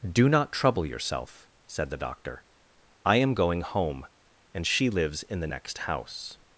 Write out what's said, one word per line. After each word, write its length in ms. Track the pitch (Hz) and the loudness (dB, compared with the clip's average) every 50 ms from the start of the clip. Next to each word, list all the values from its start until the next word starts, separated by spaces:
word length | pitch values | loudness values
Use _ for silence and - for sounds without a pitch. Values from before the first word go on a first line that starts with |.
| - 95 | -8 2
"Do 180 | 85 117 123 | 4 6 6
not 240 | 139 156 147 143 - | 6 6 4 2 0
trouble 340 | - - - 135 127 95 82 | -4 2 2 2 2 2 -4
yourself," 600 | 71 60 57 - - - 64 62 - - - - _ _ _ _ | -4 -6 -6 -6 -4 -4 -4 -6 -8 -16 -20 -20 _ _ _ _
said 220 | - - - 78 67 | -10 -6 -6 -4 -4
the 80 | 67 | -4
doctor; 460 | 64 65 62 64 _ _ 65 64 - _ _ _ _ _ _ _ _ _ _ _ _ _ | -6 -6 -8 -8 _ _ -12 -12 -12 _ _ _ _ _ _ _ _ _ _ _ _ _
"I 100 | 92 104 | 4 4
am 160 | 120 135 135 123 | 4 4 2 4
going 280 | 101 90 87 87 87 | 4 2 2 2 0
home, 440 | 82 - - 101 90 78 69 65 - - _ _ _ _ _ _ _ _ - | -2 -2 -2 0 0 0 -2 -6 -12 -16 _ _ _ _ _ _ _ _ -8
and 140 | 87 85 | -6 -2
she 220 | - - - 135 123 | -2 0 2 2 2
lives 340 | 104 90 80 76 76 76 - | 2 2 0 0 -2 -8 -8
in 160 | - 104 90 | -6 -6 -4
the 80 | 82 | -4
next 340 | 76 67 64 _ - - - | -4 -6 -8 _ -12 -12 -8
house." 600 | - - 80 65 62 - - - - - - _ _ _ _ | -6 -4 -4 -4 -6 -10 -14 -16 -16 -16 -18 _ _ _ _